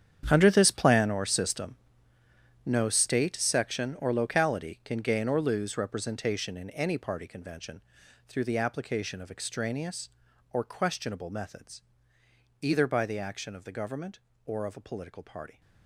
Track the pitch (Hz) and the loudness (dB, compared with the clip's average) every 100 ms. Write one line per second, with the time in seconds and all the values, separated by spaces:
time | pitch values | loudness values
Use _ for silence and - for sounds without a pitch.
0 | _ _ - 156 196 202 190 - 139 117 | _ _ 4 8 8 8 6 6 8 8
1 | 107 101 98 - 92 - 92 - _ _ | 6 0 0 0 0 -4 -6 -12 _ _
2 | _ _ _ _ _ _ - 120 110 - | _ _ _ _ _ _ 0 2 4 2
3 | - 123 156 - - 131 113 - 123 160 | 4 2 2 0 0 2 0 -4 -6 -2
4 | 127 120 120 165 160 104 82 - - 113 | 0 0 2 2 2 0 -6 -12 -6 -2
5 | 110 110 113 147 147 107 104 - 98 110 | 0 0 2 0 0 0 -2 -4 -4 -4
6 | 113 107 117 104 - 90 95 - 165 156 | -6 -4 -2 -2 -6 -8 -10 -4 -4 -2
7 | - 87 85 92 87 82 - 90 _ _ | -4 -8 -8 -14 -14 -14 -14 -16 _ _
8 | - - _ 135 123 117 117 143 - 113 | -20 -20 _ -4 0 0 0 -4 -4 -4
9 | 101 92 92 - - - 113 131 165 - | -4 -8 -12 -10 -8 -4 -4 -4 -6 -8
10 | - _ _ _ _ 127 113 - 185 - | -14 _ _ _ _ -4 -4 -2 -2 0
11 | - 95 87 107 95 - - - _ _ | -6 -6 -6 -6 -8 -12 -18 -20 _ _
12 | _ _ _ _ _ _ 143 156 139 123 | _ _ _ _ _ _ 0 2 4 2
13 | 110 104 98 - - 95 98 104 107 135 | 0 -2 -4 -8 -10 -12 -10 -6 -6 -6
14 | 180 - _ _ - 107 104 107 - 110 | -10 -14 _ _ -6 -4 -4 -6 -10 -10
15 | 87 - - 87 78 - _ _ | -8 -14 -14 -12 -12 -16 _ _